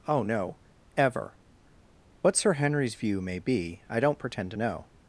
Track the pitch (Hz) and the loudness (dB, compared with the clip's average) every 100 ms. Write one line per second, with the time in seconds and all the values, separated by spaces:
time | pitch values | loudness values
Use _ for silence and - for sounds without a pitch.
0 | - 147 104 110 90 - - - - - | 0 0 2 0 -2 -8 -20 -20 -6 2
1 | 135 - 50 - - - - - - - | 2 0 -8 -14 -20 -20 -20 -20 -20 -20
2 | - - 185 - 214 143 143 147 127 - | -20 0 2 4 2 2 2 2 -2 -2
3 | 110 98 92 90 - 123 85 - - 117 | -2 -2 -4 -4 0 0 -2 -8 -6 0
4 | 139 - 123 - 92 104 113 82 - - | 2 0 -6 -6 -6 -2 -4 -4 -12 -20